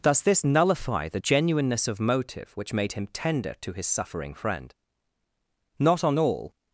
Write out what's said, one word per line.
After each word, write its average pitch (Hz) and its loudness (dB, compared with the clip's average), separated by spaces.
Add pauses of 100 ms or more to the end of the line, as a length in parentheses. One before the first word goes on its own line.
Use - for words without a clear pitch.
Does 147 2
this 196 4
nullify 139 2
the 98 -4
genuineness 139 2
of 101 -4
motive 123 -2
which - -8
made 104 -2
him 101 -6
tender 131 -4
to - -8
his 87 -8
suffering 76 -4
friend? 76 -6 (1040)
Not 160 4
on 151 2
all. 87 -2 (180)